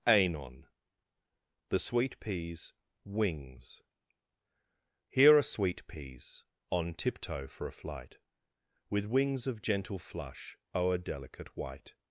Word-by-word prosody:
ANON. 80 - +4 1.0
THE - - +3
SWEET 120 +2 +2
PEAS' 85 -5 -5 0.3
WINGS 80 - -3 1.2
Here 150 +3 +9
are 145 - +5
Sweet 95 -8 +2
Peas, 65 -5 -10 0.3
on 85 -2 -1
tiptoe 70 -3 -3
for - - -7
a - - -9
flight; - - -10 0.7
With 100 0 0
wings 135 +2 +1
of 120 -5 -3
gentle 100 -2 -1
flush - - -9 0.2
o'er 90 0 +2
delicate 70 -7 -8
white. 65 +1 -8
90 Hz, 110 wpm, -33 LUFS, 75-110 Hz, 1.2 s, Here